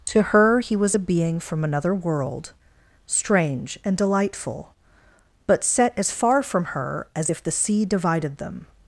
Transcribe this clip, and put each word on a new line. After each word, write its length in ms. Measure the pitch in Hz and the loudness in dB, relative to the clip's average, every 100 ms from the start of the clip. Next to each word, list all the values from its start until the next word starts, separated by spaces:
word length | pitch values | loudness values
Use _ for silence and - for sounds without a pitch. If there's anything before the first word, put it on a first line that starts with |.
To 160 | - 214 | 0 0
her 360 | 208 208 220 240 | 4 4 6 2
he 200 | - 208 | 0 0
was 180 | 202 | 0
a 40 | 208 | 0
being 420 | 185 175 165 165 | 0 0 2 -2
from 240 | - 156 | -4 -4
another 300 | 156 147 175 | -2 0 0
world, 580 | 196 170 151 127 - - _ _ _ _ _ - | -2 -2 -2 -4 -8 -14 _ _ _ _ _ -6
strange 720 | - - 196 156 127 131 - | -4 2 2 4 -2 -6 -6
and 120 | 202 185 | -2 0
delightful, 760 | 202 196 202 - - 123 - _ _ _ _ _ _ _ - | 2 2 0 -4 -8 -8 -12 _ _ _ _ _ _ _ 2
but 180 | 175 | 2
set 280 | - - 240 - | 2 2 2 2
as 140 | 196 | -4
far 320 | - 233 269 | 0 2 2
from 240 | 262 185 175 | 2 -2 -2
her 400 | 143 135 147 - - | -6 -6 -6 -8 -4
as 140 | 156 | -4
if 140 | 165 | -2
the 100 | - | -4
sea 340 | - - 208 202 | -4 0 0 0
divided 520 | 196 170 165 156 143 | 0 0 0 -2 -6
them. 280 | 170 - - _ | -10 -12 -16 _